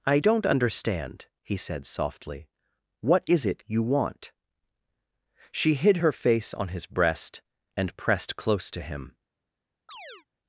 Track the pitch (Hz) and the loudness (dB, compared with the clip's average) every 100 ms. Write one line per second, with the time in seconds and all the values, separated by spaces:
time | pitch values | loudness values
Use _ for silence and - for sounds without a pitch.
0 | - 147 202 226 - 135 120 - - 87 | 2 4 4 2 2 2 2 0 -2 -4
1 | 65 - - _ _ 101 - 76 69 - | -6 -10 -20 _ _ -4 -2 -6 -4 -2
2 | 73 - - 71 78 _ _ _ _ _ | -2 -4 -12 -12 -14 _ _ _ _ _
3 | 113 180 - 165 113 87 - 110 113 139 | 0 0 2 2 2 -2 -4 -2 0 0
4 | 90 - - _ _ _ _ _ _ _ | -2 -6 -20 _ _ _ _ _ _ _
5 | _ _ _ _ _ - 156 139 180 185 | _ _ _ _ _ -2 0 4 4 4
6 | 165 - - 117 - - 90 87 - - | 2 2 2 2 0 -4 -4 -6 -6 2
7 | 85 80 - - _ _ _ - 95 - | 2 2 -4 -8 _ _ _ -4 -4 -2
8 | - 98 - - - 101 - 90 78 73 | 0 0 -2 -4 -2 0 -2 -8 -8 -8
9 | 65 _ _ _ _ _ _ _ - 960 | -10 _ _ _ _ _ _ _ -20 -16
10 | 659 415 294 _ | -16 -18 _ _